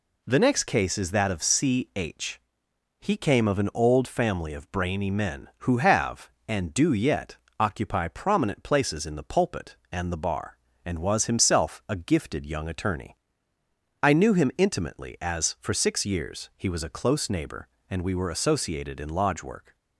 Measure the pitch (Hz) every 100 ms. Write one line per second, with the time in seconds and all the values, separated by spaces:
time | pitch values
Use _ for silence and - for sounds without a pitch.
0 | _ _ - 127 254 285 - 127 95 -
1 | 90 101 98 85 - - 143 127 - 101
2 | 80 - - - _ _ _ _ _ _
3 | - 208 - 127 107 98 101 113 117 127
4 | 127 - 113 92 78 73 - 98 90 98
5 | 98 101 101 69 - _ - 120 180 120
6 | 67 62 - _ - 107 87 73 170 107
7 | 127 95 - - _ - 107 - 104 95
8 | 85 - 185 202 107 - - 143 - 76
9 | 78 76 - - 175 - - - _ 90
10 | 87 85 85 76 - _ _ _ 90 82
11 | 90 107 - 117 - 143 78 - - 101
12 | - 156 - 78 71 76 80 80 107 76
13 | 57 - _ _ _ _ _ _ _ _
14 | 143 151 220 180 135 - 196 - 76 -
15 | 65 - 87 85 - - - 98 214 -
16 | 107 90 58 - - _ 101 85 78 -
17 | 120 147 - 92 71 52 - _ _ 95
18 | 90 90 92 82 151 151 - 73 71 67
19 | 76 82 98 80 65 50 _ _ _